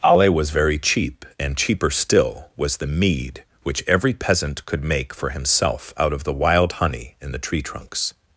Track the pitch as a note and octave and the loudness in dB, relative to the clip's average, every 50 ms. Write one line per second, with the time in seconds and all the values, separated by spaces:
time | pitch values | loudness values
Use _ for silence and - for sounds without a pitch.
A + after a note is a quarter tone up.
0 | - E2 E2+ F2+ G2 G2 E2+ D#2 D2+ D2 D2+ D#2 D2+ D2+ D#2 D2+ - - - A#2 | 6 6 6 8 6 6 4 4 0 2 2 2 2 2 2 0 0 0 0 0
1 | E2 C2 - _ - - - - C#2+ C#2 C#2+ - - - A2 - - D2 - - | -2 -2 -6 _ -20 -20 -8 -6 -4 -4 -2 -2 0 0 0 0 0 -2 -2 -2
2 | - - - - C2 A#1+ A1+ A#1+ - - _ - C#2+ C#2+ - - D2+ C#2+ D2 E2 | 0 4 4 4 4 2 -4 -10 -16 -16 _ -4 -2 -2 -2 -4 -4 -2 0 2
3 | G2+ F#2+ D#2+ C2+ B1+ B1+ C2 - - _ _ _ _ C#2 C2+ - - - F2+ F2+ | 2 2 2 0 -4 -8 -12 -16 -20 _ _ _ _ -6 -6 -4 2 2 2 4
4 | - C3+ A#2+ - - - F#2+ - D2+ D2 C#2+ - - - - D2 C#2 D#2 D#2+ C#2 | 4 0 0 0 0 0 0 0 0 -4 -6 -8 -6 -6 -6 -4 -2 -2 -2 -2
5 | C2 - - - - C#2 C#2+ D2 C2 - - - - D2 A#1 A#1 - - - - | -4 -6 -8 -8 -8 -6 -6 -4 -2 -2 0 2 0 0 -2 -4 -10 -16 -4 -2
6 | D#2 D#2 D2 C#2 D2 D2 C#2 C#2 D#2 E2 E2+ F2 F2+ F2 - - F2 D#2 - A#1+ | -2 0 0 -2 -4 -4 -2 0 2 4 4 4 2 2 0 -2 -2 -2 -2 -6
7 | - - _ _ D2 C#2 B1+ - - - - D#2 C#2+ - - - - - - - | -12 -16 _ _ -12 -10 -8 -8 -6 -4 -4 -4 -4 -6 -12 -12 -14 -10 -8 -6
8 | - - - _ _ _ _ | -6 -6 -8 _ _ _ _